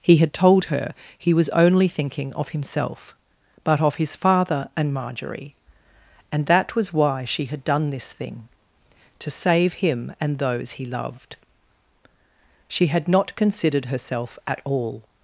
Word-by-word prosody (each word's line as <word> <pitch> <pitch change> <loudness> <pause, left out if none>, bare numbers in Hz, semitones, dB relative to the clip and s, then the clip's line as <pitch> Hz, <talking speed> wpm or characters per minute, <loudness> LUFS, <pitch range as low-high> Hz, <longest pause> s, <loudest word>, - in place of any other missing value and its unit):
He 170 -1 +8
had 155 -1 +3
told 185 0 +6
her 140 -3 -3 0.2
he 175 -1 +2
was 165 0 +3
only 180 +3 +6
thinking 140 -4 -5
of 150 -2 -5
himself, 150 -4 -5 0.5
but 155 -2 +3
of 150 -2 +2
his 160 -2 -2
father 180 -7 +2
and 150 -3 -1
Marjorie. 130 +2 -8 0.8
And 150 -1 -2
that 180 +6 +4
was 225 -6 0
why 145 -5 +1
she 145 +4 -1
had 140 +1 -9
done 150 +1 +1
this 135 -4 -6
thing... 115 -1 -11 0.7
To - - -5
save 175 +3 +3
him 150 - -2
and 145 -2 -2
those 125 -3 -2
he 130 - -8
loved. 125 0 -8 1.3
She 180 - +3
had 170 +3 -1
not 190 +2 +3
considered 165 - +1
herself 125 -2 -5
at - - -3
all. 120 -5 -4
150 Hz, 155 wpm, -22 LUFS, 135-170 Hz, 1.3 s, He